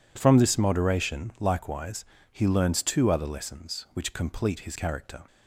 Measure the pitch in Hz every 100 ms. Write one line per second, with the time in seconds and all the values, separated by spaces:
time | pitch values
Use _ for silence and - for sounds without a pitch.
0 | _ - 135 131 120 - 101 90 92 92
1 | - 71 107 - 101 87 - 73 82 107
2 | - - _ - 104 95 90 85 - -
3 | 117 80 73 73 - - 82 - - -
4 | - - 85 - 110 87 - - 87 69
5 | - - - _